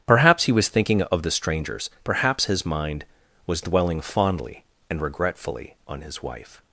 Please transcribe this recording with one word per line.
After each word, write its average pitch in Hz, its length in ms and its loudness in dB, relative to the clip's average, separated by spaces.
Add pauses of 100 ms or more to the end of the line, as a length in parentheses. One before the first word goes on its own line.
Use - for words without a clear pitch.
Perhaps 147 380 6
he 135 60 2
was 110 160 4
thinking 107 360 2
of 85 200 0
the 80 80 -2
strangers; 76 580 -4 (140)
perhaps - 420 0
his 95 200 -2
mind 76 400 -4 (420)
was 85 140 -2
dwelling 85 400 2
fondly 92 640 -2 (260)
and 80 120 -4
regretfully 76 760 -6 (120)
on 73 140 -10
his 76 220 -14
wife? 60 380 -12 (120)